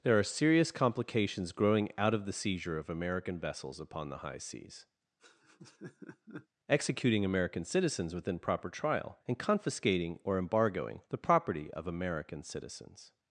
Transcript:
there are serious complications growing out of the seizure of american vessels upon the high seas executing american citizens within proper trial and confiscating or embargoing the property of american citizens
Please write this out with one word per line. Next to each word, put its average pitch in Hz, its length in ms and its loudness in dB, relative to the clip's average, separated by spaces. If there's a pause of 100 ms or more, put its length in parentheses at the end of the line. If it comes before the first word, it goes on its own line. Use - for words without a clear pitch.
there 117 140 6
are 104 60 6
serious 160 480 4
complications 110 800 0
growing 104 440 4
out 107 200 2
of 101 100 -6
the 98 80 -6
seizure 87 460 -2
of 76 100 -8
american 90 480 -4
vessels 73 420 -6
upon 78 300 -8
the 69 100 -10
high 71 200 -8
seas - 480 -16 (1800)
executing 120 540 4
american 92 400 2
citizens 101 500 0
within 90 280 -4
proper 92 280 -2
trial - 500 -4 (100)
and 127 100 -2
confiscating 95 840 0
or 95 140 2
embargoing 90 720 0
the 135 80 -4
property 95 560 0
of 80 140 -8
american 85 560 -4
citizens - 680 -14 (180)